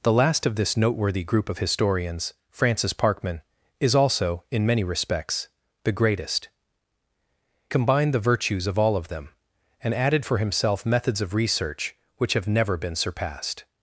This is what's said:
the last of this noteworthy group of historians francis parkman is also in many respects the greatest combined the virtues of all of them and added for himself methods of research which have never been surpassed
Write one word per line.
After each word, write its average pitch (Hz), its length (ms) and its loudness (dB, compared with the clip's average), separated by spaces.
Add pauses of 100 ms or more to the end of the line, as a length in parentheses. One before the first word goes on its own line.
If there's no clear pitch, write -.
the 113 100 4
last 143 340 2
of 113 80 0
this 104 200 -2
noteworthy 107 480 0
group 107 240 0
of 95 120 -6
historians 90 720 -2 (160)
francis 117 420 0
parkman 92 500 0 (380)
is 127 140 2
also 107 560 2
in 107 160 0
many 113 180 2
respects - 640 -4 (360)
the 107 80 0
greatest 101 580 -2 (1160)
combined 139 460 2
the 123 60 2
virtues 101 480 0
of 98 100 -2
all 107 180 4
of 87 120 -4
them 76 220 -10 (540)
and 117 120 0
added 139 280 0
for 123 160 -2
himself 104 480 0
methods 117 360 0
of 92 120 -4
research 104 600 -2 (220)
which - 160 -2
have 101 140 0
never 104 280 2
been 85 220 -6
surpassed - 680 -6 (200)